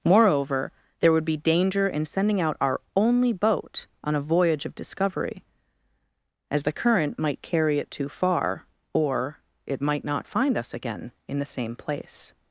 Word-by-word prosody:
Moreover 145 -10 +5 0.3
there 165 - +7
would 160 -1 +3
be 160 -1 0
danger 185 +6 +3
in 155 -5 -2
sending 195 +6 +1
out 155 -3 0
our 135 -1 +1
only 240 +4 +4
boat 215 +2 -1 0.2
on 150 0 0
a 145 - +1
voyage 160 0 +2
of - - -7
discovery, 195 -1 -3 1.1
as 145 0 0
the 150 - +1
current 195 -5 +2
might 150 -2 -1
carry 155 -3 +1
it - - -6
too 140 -1 -4
far, 185 +4 0 0.3
or 145 -1 0 0.3
it 135 -1 -4
might 145 0 0
not 145 -1 -3
find 265 -2 +1
us 120 - -5
again 115 0 -6 0.2
in 140 - -3
the 140 - -1
same 120 -5 -5
place. 145 +3 -7
155 Hz, 170 wpm, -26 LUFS, 145-190 Hz, 1.1 s, there